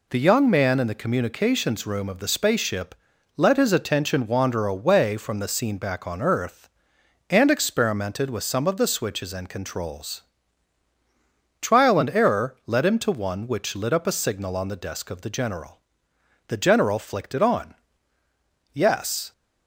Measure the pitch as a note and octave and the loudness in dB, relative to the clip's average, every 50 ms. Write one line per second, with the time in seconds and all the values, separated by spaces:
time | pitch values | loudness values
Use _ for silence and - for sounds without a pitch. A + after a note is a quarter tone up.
0 | _ _ - B2 C3 E3+ G#3+ C4+ C#4+ B3+ F#3 D3 C#3 B2+ C3 C3+ B2+ A2 G#2+ - | _ _ -4 2 6 6 6 6 6 6 6 6 4 4 4 2 2 0 -2 -4
1 | - A#2 A#2+ B2+ A#2+ A2+ - - G3+ A#3 C4 A#3+ - D3 A2+ - - G#2 G2+ G2+ | -2 0 0 0 0 -2 -2 -2 0 0 0 0 0 -2 -2 -2 -4 -4 -4 -4
2 | G2 G2 F#2+ F2+ G2 - - - - G#3 A#3 G#3+ - - G#2+ F#2 F2+ - - _ | -4 -6 -8 -6 -4 -4 -2 0 2 2 2 0 -2 -2 -4 -4 -6 -8 -14 _
3 | _ _ _ _ _ _ _ - D#3 G#3+ C4+ C4+ C#4 A3+ F#3 D3 - - D3+ C#3+ | _ _ _ _ _ _ _ 2 4 4 4 4 4 2 2 0 2 0 0 0
4 | D3 - - C#3+ A#2+ G2+ A#2+ B2+ C3 C3 A#2+ A2+ G#2+ G2+ G2 F#2+ G#2+ D#3+ G3+ F#3+ | 0 0 0 -2 0 0 0 2 2 2 0 0 -2 -2 -4 -2 2 2 4 4
5 | C3 G#2+ G#2 A2+ - - A2 G2+ G2+ F#2+ - - B2 A2 G#2 F2+ - G2+ F2+ - | 4 2 -2 -6 -6 -6 -6 -6 -4 -4 -4 -4 -4 -6 -6 -6 -6 -6 -6 -6
6 | - G2 F2 F#2 B2+ F3 F3+ A2 F2+ G2 - _ - _ _ _ _ _ _ _ | -8 -8 -6 -2 -2 0 0 -2 -4 -8 -12 _ -20 _ _ _ _ _ _ _
7 | _ _ _ _ _ _ E3+ G#3+ C#4 D4 D4+ - - - - - A#2+ A2 G#2+ G2+ | _ _ _ _ _ _ 2 4 4 4 2 2 0 -2 0 0 0 0 0 -2
8 | G2+ G#2 G#2 - C#3 C#3 B2 G2 - - - C3 C#3+ F3+ G3 G3 B3 - - - | -4 -6 -4 -4 -6 -4 -4 -6 -6 -4 -2 0 0 0 0 0 -2 -2 -2 -4
9 | A#2+ G#2 F#2+ - G2+ F#2 F#2+ F#2 F2+ - - G2 F#2 - - F#2+ F2 D#2+ C#2+ D2 | -4 -6 -6 -8 -10 -8 -10 -10 -10 -10 -10 -10 -10 -8 -6 -6 -6 -6 -8 -10
10 | - - - - _ _ _ _ _ _ _ _ _ _ _ _ _ _ _ _ | -12 -12 -14 -14 _ _ _ _ _ _ _ _ _ _ _ _ _ _ _ _
11 | _ _ _ _ _ _ _ _ _ _ _ _ - - A3 B3 C#4 C4+ G#3 D#3 | _ _ _ _ _ _ _ _ _ _ _ _ 0 4 6 6 6 6 4 4
12 | B2+ D3 - G#3 A#3 F3 G#2+ G2+ A#2 C3+ - _ _ - A2 A#2+ D3 F#3 A3+ A3+ | 2 2 2 2 4 4 4 2 0 -2 -6 _ _ -2 0 2 2 2 2 2
13 | - A3+ F#3 A#2+ G2 F#2+ F2+ G2 A2 B2 A#2+ G2+ - - - G2+ G2+ A#2+ D3+ E3+ | 0 -2 -2 -2 -2 -4 -4 -4 -4 -4 -4 -4 -4 -8 -8 -4 -2 0 -2 0
14 | E3+ G#3 - - - B2+ G#2 F#2+ G2 F#2 F#2 F#2 F#2+ G2 G2+ F2 - E2+ - - | -2 -2 -4 -2 -2 -2 -2 -2 -6 -4 -4 -4 -4 -4 -6 -8 -8 -10 -8 -10
15 | - - G2 F2 - - - - B2+ A2+ F#2+ E2 C2+ - - _ _ _ _ _ | -10 -10 -12 -10 -10 -8 -6 -4 -4 -4 -4 -8 -10 -14 -20 _ _ _ _ _
16 | _ _ _ _ _ _ _ _ _ - A#2 G#2+ - F3 G#3+ A#3+ - G#2 G2+ A2+ | _ _ _ _ _ _ _ _ _ -8 -6 0 4 4 6 6 4 2 0 -2
17 | - - - G2 - - - C#3 G3+ A#3+ A3+ - - E2+ - _ _ _ _ _ | -4 -6 -8 -8 -6 -4 0 2 2 2 2 0 -4 -10 -20 _ _ _ _ _
18 | _ _ _ _ _ _ _ _ _ _ _ _ _ _ _ C#3 E3+ A3 - - | _ _ _ _ _ _ _ _ _ _ _ _ _ _ _ 2 2 2 2 0
19 | - - - - - - _ _ _ _ _ _ _ | -4 -6 -6 -6 -8 -12 _ _ _ _ _ _ _